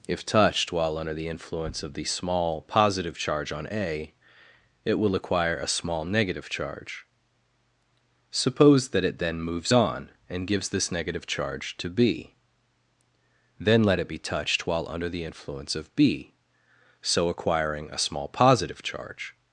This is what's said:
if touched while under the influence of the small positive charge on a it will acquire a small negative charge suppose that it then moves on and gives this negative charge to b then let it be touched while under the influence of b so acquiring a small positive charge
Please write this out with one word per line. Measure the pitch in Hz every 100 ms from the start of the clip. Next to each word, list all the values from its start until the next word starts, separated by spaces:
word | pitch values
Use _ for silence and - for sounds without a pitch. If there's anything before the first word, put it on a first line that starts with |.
| -
if | 85
touched | - 110 95 - -
while | 85 80 78
under | 80
the | 78 80
influence | 80 - 82 80 80
of | 78
the | 71
small | 76 - 90 90 85 78
positive | - - 107 92 82 -
charge | - 76 73
on | 76 78
a | 107 92 78 78 _ _ - - _ _ _
it | -
will | 92 104
acquire | 92 - 90 85 78
a | 69
small | - 87 82
negative | 80 107 95 78 -
charge | - 71 - - - - _ _ _ _ _ _ _ _ _ _ _ _
suppose | - 135 - 151 139 -
that | 95
it | 87 -
then | 85 82
moves | 82 87 -
on | 123 95 64 71 _ _
and | 90 92
gives | 101 -
this | 98 -
negative | 87 82 82 -
charge | - 69 69 - -
to | 90
b | 95 120 80 - _ _ _ _ _ _ _ _ _ _ _ _ _
then | 90 113
let | 107 87
it | 78
be | 80
touched | - 85 76 - -
while | 82 -
under | 85 87
the | 87
influence | 80 - - 69 73 -
of | 78
b | - 143 71 - _ _ _ _ _ _ _
so | - - 85
acquiring | 85 98 82 78 76 78
a | -
small | - 73 71
positive | - 127 120 82 -
charge | - - - - - _ _